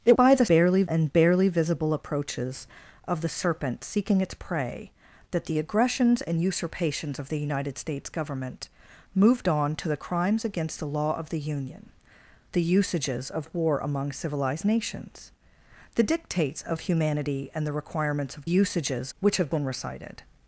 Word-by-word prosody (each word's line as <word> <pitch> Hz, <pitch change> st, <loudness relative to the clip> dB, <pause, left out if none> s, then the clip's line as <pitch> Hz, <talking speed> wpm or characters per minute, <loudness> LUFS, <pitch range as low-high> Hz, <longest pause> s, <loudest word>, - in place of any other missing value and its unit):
It 240 Hz, -1 st, +8 dB
by 255 Hz, +3 st, +8 dB
the 250 Hz, -2 st, +4 dB
barely 180 Hz, +2 st, +6 dB
and 160 Hz, -3 st, +1 dB
barely 175 Hz, +4 st, +6 dB
visible 165 Hz, -2 st, +1 dB
approaches 135 Hz, -4 st, -4 dB, 0.4 s
of 175 Hz, -3 st, -1 dB
the 165 Hz, -, -1 dB
serpent 155 Hz, -8 st, -2 dB
seeking 205 Hz, -1 st, +1 dB
its 190 Hz, -, -4 dB
prey -, -, -5 dB, 0.4 s
that 175 Hz, -, -2 dB
the 160 Hz, -, -2 dB
aggressions 240 Hz, -, +3 dB
and 165 Hz, 0 st, -1 dB
usurpations 165 Hz, -5 st, -2 dB
of 140 Hz, -2 st, -8 dB
the 155 Hz, -, -2 dB
United 140 Hz, -2 st, -3 dB
States 145 Hz, -3 st, -6 dB
Government 140 Hz, -5 st, -6 dB, 0.5 s
moved 220 Hz, +3 st, +5 dB
on 150 Hz, -3 st, +2 dB
to -, -, -5 dB
the 150 Hz, -1 st, 0 dB
crimes 185 Hz, +9 st, 0 dB
against 170 Hz, -7 st, -4 dB
the 155 Hz, -, -5 dB
law 150 Hz, +1 st, -1 dB
of 160 Hz, -1 st, -9 dB
the 165 Hz, -, -2 dB
Union, 145 Hz, -3 st, -7 dB, 0.6 s
the 175 Hz, -, +2 dB
usages 165 Hz, -8 st, +1 dB
of 160 Hz, 0 st, -6 dB
war 160 Hz, -4 st, +1 dB
among 140 Hz, -1 st, -3 dB
civilized 145 Hz, +2 st, -3 dB
nations, 220 Hz, +2 st, -2 dB, 0.6 s
the 230 Hz, -, +5 dB
dictates 185 Hz, -, -1 dB
of 165 Hz, -1 st, -4 dB
humanity 150 Hz, -5 st, -1 dB
and 155 Hz, -1 st, -2 dB
the 150 Hz, -, -3 dB
requirements 150 Hz, -2 st, -3 dB
of 145 Hz, -, -15 dB
usages, 165 Hz, -8 st, 0 dB
which 205 Hz, 0 st, +3 dB
have 180 Hz, -6 st, 0 dB
been 150 Hz, -2 st, -1 dB
recited. 130 Hz, -2 st, -7 dB
160 Hz, 160 wpm, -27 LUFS, 145-180 Hz, 0.6 s, It